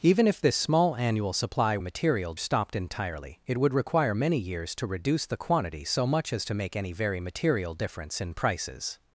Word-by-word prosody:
Even 190 +8 +7
if 205 -4 +3
this 150 - +5
small 165 +2 +4
annual 110 -5 0
supply 110 +2 +1
material 90 - -1
stopped - - -1
entirely, 85 -4 -6
it 125 - -1
would 140 +2 +3
require 140 -1 +2
many 150 +9 +2
years 90 -4 -5
to - - -3
reduce 135 - -1
the - - -4
quantity 85 - -1
so 130 -2 +2
much 155 -1 0
as 105 - -1
to 110 - -3
make 100 -1 -4
any 100 -3 -4
very 95 +1 -2
material 90 - -1
difference 80 -1 -5
in 85 -4 -6
prices. - - -2
105 Hz, 190 wpm, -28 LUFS, 90-150 Hz, -, Even